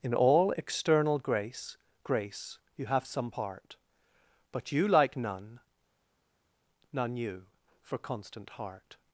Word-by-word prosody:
In 120 -2 -1
all 150 +11 +7
external 150 -3 +2
grace 110 -1 -3 0.3
grace 100 -1 -4 0.2
you - - -7
have 135 -1 +1
some 125 -3 -5
part, 100 -4 -8 0.7
But - - -7
you 170 +8 +3
like 150 -7 +6
none, 110 -1 -7 1.3
none 125 -1 -2
you, 100 -6 -6 0.4
for - - -6
constant 105 +1 -10
heart. 95 -4 -12
120 Hz, 120 wpm, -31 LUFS, 105-140 Hz, 1.3 s, all